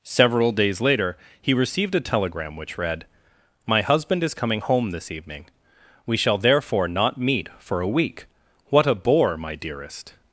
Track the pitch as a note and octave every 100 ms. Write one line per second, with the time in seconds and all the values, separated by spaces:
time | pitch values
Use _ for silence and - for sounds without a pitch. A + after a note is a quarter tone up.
0 | - - B2 A#2+ A#2 G#2+ G2+ F#2 B2+ C3
1 | F#2 F2 - - - B2+ B2 - G3 F#3+
2 | - A2 F#2 E2 D#2 D#2 D2+ - F2 E2
3 | - _ _ _ _ _ - A2 - D3+
4 | - F3+ E3 - A2+ G#2+ - B2+ A2+ E2+
5 | - D#2+ E2 D2 - _ _ _ - _
6 | - A2+ A#2+ G2+ A2+ C#3+ - G#2 F2 F2+
7 | A#2 C3 B2+ B2 - - - F2+ F#2 C#3
8 | D3 - - _ _ _ _ C#3+ C#3+ G#2
9 | A#2 D3+ A#2 D#2+ D#2+ D2+ D#2 C#2+ C#2+ -
10 | - _ _